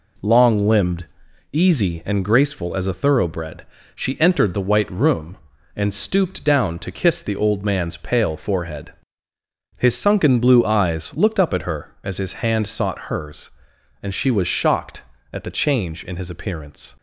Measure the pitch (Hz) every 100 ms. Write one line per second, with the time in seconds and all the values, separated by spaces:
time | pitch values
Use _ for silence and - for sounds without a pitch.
0 | _ _ 101 117 123 104 101 110 90 87
1 | - - - - _ 151 185 143 95 82
2 | 95 104 92 117 143 - 87 92 95 90
3 | 143 135 87 82 80 85 - - - -
4 | - - 185 175 107 98 95 104 104 92
5 | 151 98 78 90 - _ _ - 104 -
6 | - 196 190 - - 143 98 85 - -
7 | 131 - - 101 107 101 101 98 85 -
8 | - 123 95 78 - 92 82 76 76 -
9 | _ _ _ _ _ _ _ _ 127 -
10 | 208 208 147 123 123 123 104 110 90 82
11 | - 135 214 220 170 90 87 78 - _
12 | 101 92 95 - 113 113 107 - 98 -
13 | - 101 76 - - - - _ _ _
14 | 98 - 135 110 87 - 160 107 - -
15 | - - _ 95 - - - 135 87 80
16 | - 90 87 85 - 82 73 - - -